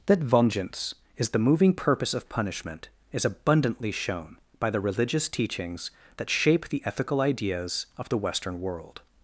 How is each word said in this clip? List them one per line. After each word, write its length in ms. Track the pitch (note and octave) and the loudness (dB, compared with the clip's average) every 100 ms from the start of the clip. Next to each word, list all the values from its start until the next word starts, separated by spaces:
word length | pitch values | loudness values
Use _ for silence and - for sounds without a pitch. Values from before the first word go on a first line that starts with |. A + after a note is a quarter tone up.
| - | 4
That 120 | G3+ | 2
vengeance 760 | C3+ A#2+ A#2+ G#2 F2+ - - - _ | 6 6 6 2 -6 -8 -10 -12 _
is 140 | - B2 | -6 -2
the 160 | A2+ | 2
moving 300 | A#2 D#3 F#3+ | 4 6 6
purpose 400 | F#3 - C3+ B2 | 4 0 0 0
of 140 | B2 - | -4 -4
punishment 600 | - G2+ - - D#2+ - _ _ | -4 -4 -4 -10 -12 -16 _ _
is 120 | - | -2
abundantly 680 | A#2+ G2 - D#3 C3 - A2 | -2 0 2 4 2 -2 -6
shown 460 | - - F2+ D#2+ - _ _ | -4 -4 -6 -8 -18 _ _
by 120 | A2+ | -2
the 80 | G#2 | 0
religious 500 | G2 G2 A#2+ D#3 - | 0 0 0 0 -2
teachings 640 | - A2 - F2 F2 - _ - - | -2 -2 -4 -8 -10 -12 _ -20 -12
that 120 | - | -4
shape 400 | - D3+ D#3+ - | 2 4 2 0
the 140 | C#3+ - | -4 -4
ethical 340 | - A2+ C#3 | -4 -2 2
ideas 680 | C#3 B2 G2+ F2 F2 - - - | 2 0 -2 -2 -4 -8 -10 -12
of 100 | - | -2
the 100 | A2+ | 0
Western 440 | G2 - F#2+ F2 | 0 -4 -6 -6
world. 400 | F#2 F2 - - _ _ | -6 -6 -10 -20 _ _